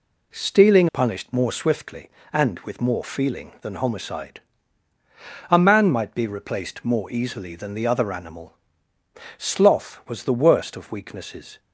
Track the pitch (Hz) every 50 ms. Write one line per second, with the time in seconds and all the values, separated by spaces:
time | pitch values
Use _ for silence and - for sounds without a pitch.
0 | _ _ _ _ _ _ - - - - - 208 196 214 202 185 175 165 - -
1 | 131 117 95 92 - _ - 123 127 113 - - - 156 151 - - - - 80
2 | 76 _ _ _ - - - 151 147 117 90 - - 110 101 - 127 123 120 92
3 | 80 - - - 135 139 98 78 73 - - _ - 110 101 - 127 123 110 95
4 | - - 95 78 71 71 _ - _ _ _ _ _ _ _ _ _ _ _ _
5 | _ _ _ _ - - - - - - 175 175 180 196 208 220 214 190 139 117
6 | 107 98 _ 117 117 104 101 101 - - 117 101 90 - - - - 117 120 113
7 | 95 92 - 120 123 123 - 113 92 87 85 85 104 101 101 110 113 117 123 123
8 | 117 101 92 90 90 82 82 82 82 80 _ _ _ _ _ _ _ _ _ _
9 | _ _ _ - - - - _ - - - - 196 202 147 95 - - - -
10 | _ - 120 - - - 127 120 143 165 147 87 - - - - 92 - 110 104
11 | 95 - - 101 - - - 82 - - - _ _ _